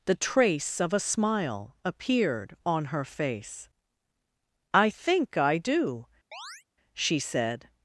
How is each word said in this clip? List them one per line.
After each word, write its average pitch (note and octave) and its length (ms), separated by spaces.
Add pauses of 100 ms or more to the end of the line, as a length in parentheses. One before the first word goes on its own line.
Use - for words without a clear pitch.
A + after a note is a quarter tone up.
The F#3+ 100
trace F#3 640
of F3 120
a G#3 60
smile F#3+ 840
appeared F3 800
on D#3+ 220
her C#3 180
face. B2+ 640 (1040)
"I G#3 160
think E4 480
I D3+ 220
do," E3 480 (880)
she - 260
said. A#2+ 480 (160)